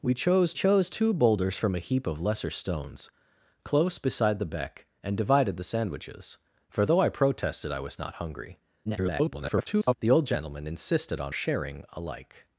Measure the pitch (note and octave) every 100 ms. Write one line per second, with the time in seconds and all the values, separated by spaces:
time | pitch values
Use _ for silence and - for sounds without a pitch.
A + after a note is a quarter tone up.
0 | - B2+ F#3 F#3 F3 - F#3+ G3+ F3+ -
1 | A3 F3+ A#2+ G#2 F#2+ - G#2 F2+ - B2+
2 | - D2+ F#2 A2 D#2+ - - D#2+ C#2 -
3 | - _ _ _ _ _ - C#3+ F3+ -
4 | C3 - G#2+ G#2 F2+ E2 C2+ - _ _
5 | F#2+ G2+ G#2+ C#3 A2+ E2+ F2 A2+ A2 C#2
6 | - - - - _ _ _ - G#2 F3
7 | C#3 - C#3 - D#2+ - D2+ C#2 C#2 -
8 | D#2 - E2 D2+ G#1 - _ _ A2 G#2
9 | F2+ D#2+ D#3+ C#3+ - - - G#3 - -
10 | A2+ C#3+ C#3 F2+ D2+ C#2+ D2+ E2 - E3
11 | - D2+ C#2+ - - B2+ D2 C#2+ - -
12 | E2 A#1+ - - _